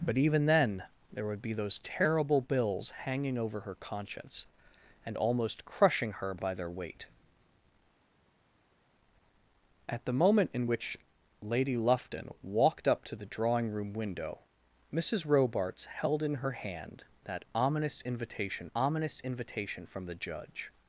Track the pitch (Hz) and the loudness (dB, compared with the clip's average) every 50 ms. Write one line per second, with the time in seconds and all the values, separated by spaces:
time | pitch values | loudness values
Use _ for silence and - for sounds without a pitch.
0 | 82 135 113 127 143 156 147 151 147 151 156 160 139 110 98 92 - - _ _ | 0 2 2 4 4 4 4 4 6 6 6 6 6 4 2 -4 -8 -12 _ _
1 | _ _ - - 107 107 107 101 107 110 110 107 104 101 - - - - - - | _ _ -8 -6 -4 -4 -4 -4 -4 -4 -2 0 0 0 0 -2 -2 -8 0 2
2 | 151 156 160 160 151 139 151 139 127 - 143 127 120 104 95 92 - - - - | 2 4 4 2 4 4 4 2 4 2 2 2 4 2 0 0 -4 -6 -8 -6
3 | - 135 131 135 143 135 127 120 113 110 107 104 98 104 92 _ - - 110 104 | -6 -4 -2 -2 -2 0 0 0 -2 -2 -4 -6 -6 -8 -10 _ -8 -6 -6 -6
4 | 101 - - - - - - - - - _ _ _ - - - - - - _ | -6 -6 -10 -10 -8 -6 -6 -6 -6 -8 _ _ _ -20 -20 -20 -20 -20 -20 _
5 | _ 113 104 - 98 113 123 123 117 107 - - - - - - 202 175 - - | _ -6 -2 2 2 2 4 2 2 0 -2 -4 -8 -16 4 6 6 6 6 2
6 | 123 107 98 - 98 98 95 92 98 95 92 92 87 85 87 92 90 80 - - | -2 -4 -4 -4 -4 -6 -4 -2 -2 -2 -2 -2 -4 -6 -4 -6 -6 -8 -8 -12
7 | - - - _ _ _ _ _ _ _ _ _ _ _ _ _ _ _ _ _ | -16 -16 -16 _ _ _ _ _ _ _ _ _ _ _ _ _ _ _ _ _
8 | _ _ _ _ _ _ _ _ _ _ _ _ _ _ _ _ _ _ _ _ | _ _ _ _ _ _ _ _ _ _ _ _ _ _ _ _ _ _ _ _
9 | _ _ _ _ _ _ _ _ _ _ _ _ _ _ _ _ _ - - 120 | _ _ _ _ _ _ _ _ _ _ _ _ _ _ _ _ _ -6 -6 -4
10 | _ 127 123 131 165 196 226 220 180 - - 123 123 117 120 - - - - - | _ 0 2 4 4 6 6 6 4 2 0 -2 2 2 0 0 -2 -8 -8 -10
11 | _ _ _ _ _ _ _ _ - 104 117 127 135 139 127 117 110 120 127 127 | _ _ _ _ _ _ _ _ -4 0 2 2 2 2 0 2 4 4 4 2
12 | - - - 80 82 - - _ - 95 101 110 131 160 - - - 143 123 - | 0 -8 -10 -10 -8 -12 -14 _ -10 -2 2 4 4 4 4 2 2 2 2 2
13 | - - - 107 104 104 - - 113 117 120 120 117 110 104 104 104 101 101 110 | -2 -10 -10 -8 -10 -10 -4 0 2 2 2 2 0 0 -2 -2 -4 -4 -4 -4
14 | 110 104 90 85 80 80 - - _ _ _ _ _ _ _ _ _ _ - 160 | -4 -4 -4 -4 -6 -6 -6 -10 _ _ _ _ _ _ _ _ _ _ -2 0
15 | 165 - 240 190 156 147 147 139 131 120 113 107 92 92 - - - - - - | 2 2 0 0 2 4 4 4 4 4 2 0 -2 -2 -4 -6 -8 -8 -6 -2
16 | - 139 151 151 156 151 147 123 131 135 127 - - 101 90 82 78 - - - | 0 0 0 0 0 -2 -2 -2 -2 -4 -4 -4 -6 -6 -6 -6 -8 -10 -14 -16
17 | - _ _ _ _ - 92 87 - _ - 113 123 143 151 156 151 147 - - | -20 _ _ _ _ -6 -6 -6 -8 _ 0 2 2 2 2 0 0 -2 -4 -4
18 | - 123 123 113 117 - - - 101 98 - - 90 80 _ 117 127 143 160 160 | -4 -4 -4 -4 -4 -6 -4 -4 -4 -4 -4 -8 -8 -6 _ 0 2 2 2 0
19 | 160 151 - - - 127 127 120 120 - - 110 101 98 - - 87 - - 95 | -2 -2 -4 -6 -6 -6 -4 -4 -6 -6 -6 -6 -6 -6 -8 -10 -12 -10 -10 -8
20 | 92 87 87 85 - 90 80 80 80 - - - - - _ _ _ | -6 -6 -6 -6 -6 -6 -6 -8 -8 -10 -10 -12 -12 -12 _ _ _